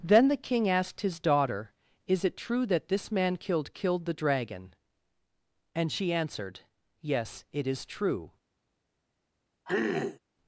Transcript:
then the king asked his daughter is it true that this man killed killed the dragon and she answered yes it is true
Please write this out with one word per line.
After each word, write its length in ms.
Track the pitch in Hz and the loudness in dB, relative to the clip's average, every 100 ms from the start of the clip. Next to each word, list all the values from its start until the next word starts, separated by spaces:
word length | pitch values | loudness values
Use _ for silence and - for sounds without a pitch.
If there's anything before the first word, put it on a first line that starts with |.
then 260 | 165 214 269 | 8 8 8
the 80 | 285 | 2
king 300 | - 240 208 | 0 0 2
asked 340 | 185 180 - | 2 -2 -4
his 180 | 202 165 | -4 0
daughter 540 | 165 143 135 101 110 _ _ _ - | 2 4 2 -2 -8 _ _ _ -2
is 180 | 185 | 0
it 100 | 190 | 0
true 300 | - - 240 | -2 -4 -2
that 220 | 240 170 - | 0 0 0
this 240 | 196 - | -4 -2
man 260 | 208 185 180 | 0 0 -2
killed 340 | - 170 143 | 0 -2 -2
killed 300 | - 185 180 | -4 -2 0
the 100 | 170 | -2
dragon 580 | 160 151 135 113 95 92 _ _ _ _ _ _ _ _ _ _ | -2 0 0 -2 -8 -12 _ _ _ _ _ _ _ _ _ _
and 160 | 165 160 | -4 -2
she 200 | - 185 | -2 0
answered 500 | 170 156 - 95 92 _ _ _ _ | 0 -2 -6 -10 -12 _ _ _ _
yes 420 | 151 131 110 - _ | -2 -2 -2 -12 _
it 160 | 147 131 | -4 -2
is 180 | 131 - | -4 -8
true 460 | - 202 110 80 _ _ _ _ _ _ _ _ _ _ _ _ _ - 196 220 82 - - _ _ | -2 -2 -2 -6 _ _ _ _ _ _ _ _ _ _ _ _ _ -4 -2 0 -2 -4 -8 _ _